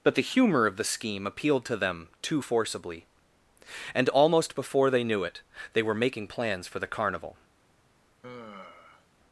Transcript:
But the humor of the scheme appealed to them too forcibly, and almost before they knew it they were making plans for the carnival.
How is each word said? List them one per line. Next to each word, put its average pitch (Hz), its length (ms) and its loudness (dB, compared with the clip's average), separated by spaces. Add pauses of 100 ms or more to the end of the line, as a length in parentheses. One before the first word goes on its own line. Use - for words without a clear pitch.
But 139 120 4
the 139 60 2
humor 175 440 4
of 95 120 0
the 107 60 -4
scheme 101 440 -4
appealed 135 380 0
to 117 120 -2
them 90 320 -4 (120)
too 151 200 -2
forcibly, 101 680 -4 (840)
and 127 160 2
almost 156 460 4
before 135 360 2
they 123 140 2
knew 104 200 0
it - 180 -10 (300)
they 113 100 2
were 110 120 0
making 110 340 -2
plans 101 380 -4
for - 120 -10
the 92 80 -4
carnival. 92 520 -4 (1900)